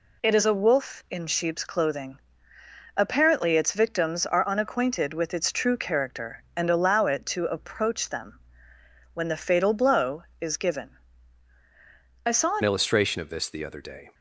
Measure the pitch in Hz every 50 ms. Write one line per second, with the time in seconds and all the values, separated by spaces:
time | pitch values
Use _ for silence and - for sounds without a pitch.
0 | _ _ _ _ - 220 208 214 202 220 208 196 196 220 247 277 - - - -
1 | - _ - 175 165 156 - - 175 165 160 - - - - 180 160 156 143 147
2 | 135 135 135 - _ _ _ _ _ _ - - - - - - - - _ -
3 | 208 - - 262 311 320 330 - - 170 160 160 151 - - 196 220 220 - 190
4 | 165 160 165 175 - - - 175 - 202 190 208 214 202 - 240 247 254 240 -
5 | 151 143 165 160 170 - - 165 - - - - - 247 247 233 - - 175 143
6 | 135 127 - - 117 - - - - _ _ 170 175 170 175 170 180 185 202 220
7 | 208 156 139 - - - - 185 175 - - 160 - - - - 214 226 226 -
8 | - - - 120 110 104 - - - - - - - - - - _ _ _ -
9 | - _ _ 170 165 165 160 - - - 180 175 180 202 220 208 247 269 262 175
10 | 127 127 143 165 - _ _ _ 170 160 147 - - 180 151 139 113 - - _
11 | _ - - - - - _ _ _ _ _ _ _ _ _ - - - - -
12 | _ _ _ _ _ 240 233 - - 339 403 427 - 104 101 95 - - - 110
13 | 101 - - 90 82 73 82 80 - - - 78 76 73 76 73 71 76 67 71
14 | - - _ _